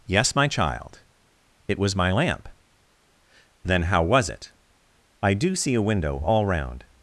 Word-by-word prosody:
'Yes, 105 +7 +3
my 140 +1 +4
child 150 - -4 0.7
it - - -2
was 100 0 0
my 90 -1 +1
lamp.' - - -1 1.1
'Then 90 -1 +1
how 85 -1 +2
was 80 - +3
it? - - -13 0.7
I 100 -1 +3
do 175 - 0
see 155 -8 0
a 115 - +2
window 90 -10 -1
all 110 +3 +2
round.' 70 -10 -4
100 Hz, 155 wpm, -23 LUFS, 90-110 Hz, 1.1 s, my